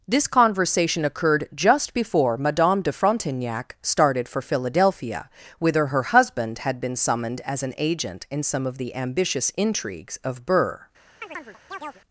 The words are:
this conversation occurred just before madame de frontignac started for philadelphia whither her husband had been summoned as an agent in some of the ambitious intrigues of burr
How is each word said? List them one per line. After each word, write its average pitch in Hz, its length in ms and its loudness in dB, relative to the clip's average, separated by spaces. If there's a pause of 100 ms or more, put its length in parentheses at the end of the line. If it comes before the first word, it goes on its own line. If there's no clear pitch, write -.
this 269 200 2
conversation 185 760 2
occurred 151 480 2
just 196 400 2
before 143 420 2
madame 165 460 2
de 156 100 0
frontignac 131 920 -2
started 131 460 2
for 139 120 -4
philadelphia 135 880 0 (300)
whither 156 300 2
her 131 160 0
husband 117 560 2
had 127 200 -4
been 127 160 -4
summoned 120 460 -2
as 139 200 -6
an 135 140 -6
agent 147 540 -4
in 143 120 -4
some 139 240 -4
of 131 120 -6
the 127 180 -8
ambitious 131 600 -2
intrigues 117 680 -4
of 127 220 -8
burr 160 420 0 (1200)